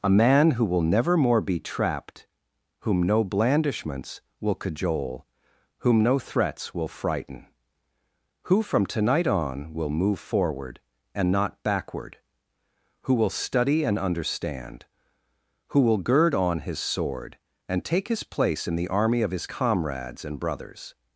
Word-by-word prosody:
A 100 - +2
man 135 +10 +7
who 120 -3 +1
will 90 -3 +1
never 110 - +3
more 120 -8 +4
be 90 -4 -2
trapped, - - -4 0.5
whom 90 -5 +1
no 105 +5 +3
blandishments 110 - -1 0.2
will - - 0
cajole, 75 -6 -4 0.5
whom 115 -3 +4
no 125 +5 +4
threats 130 - -2
will - - -3
frighten; 65 -2 -5 1.0
who 200 +5 +4
from 100 - +1
tonight 130 +9 +1
on 80 -3 -2
will 80 -2 -3
move 95 +6 +1
forward, 75 - -3 0.3
and 95 -3 +1
not 100 -1 0
backward, - - -3 0.9
who 130 - +1
will 115 -3 +3
study 140 +5 +1
and 105 -6 +1
understand, 80 -8 -4 0.8
who 140 - +4
will 115 -3 +4
gird 140 - +4
on 90 -3 +1
his - - -6
sword - - -3 0.3
and 90 -1 -2
take 185 +6 -1
his 230 -2 -2
place - - -1
in 85 - -1
the 85 +1 -2
army 110 +5 +2
of 100 -5 0
his 90 -4 -4
comrades 65 -6 -2
and 75 -1 -7
brothers. - - -7
100 Hz, 145 wpm, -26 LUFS, 80-125 Hz, 1.0 s, man